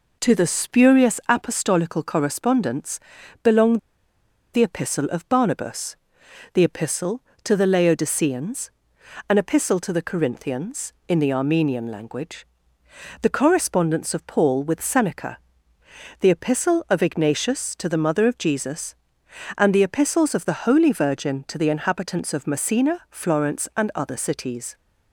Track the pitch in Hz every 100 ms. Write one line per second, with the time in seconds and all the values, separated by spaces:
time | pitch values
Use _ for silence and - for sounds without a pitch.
0 | _ _ - 220 170 - - 240 254 262
1 | 247 - - 240 - - - 180 170 170
2 | - 165 147 - 240 254 156 131 - -
3 | _ - - - 233 220 226 233 _ _
4 | _ _ _ _ _ 240 233 - 139 -
5 | 139 165 _ 254 220 127 117 - - -
6 | _ _ - - - - 170 - 160 -
7 | 175 240 _ _ - 202 190 185 175 160
8 | 151 - 156 123 170 262 - _ _ _
9 | - - - 208 190 302 - 185 - 170
10 | - 180 139 117 151 127 196 277 - _
11 | - 170 143 131 139 165 151 123 117 104
12 | 113 123 160 - - _ _ _ _ -
13 | - - 226 - 294 359 - 185 165 156
14 | - 170 - - 151 131 151 160 - 262
15 | 202 - 123 - _ _ _ _ _ -
16 | - - 190 170 - 254 359 339 - 185
17 | 170 - 156 147 - 262 - - 175 160
18 | 156 160 226 240 165 139 131 156 - _
19 | _ _ _ - - - 202 196 190 -
20 | 285 339 311 180 - 156 - 294 330 -
21 | 143 139 147 135 - 156 156 151 185 180
22 | - 175 175 151 - 139 - 220 269 339
23 | _ - 185 151 147 - - - 214 -
24 | 139 127 - 151 135 120 - - _ _
25 | _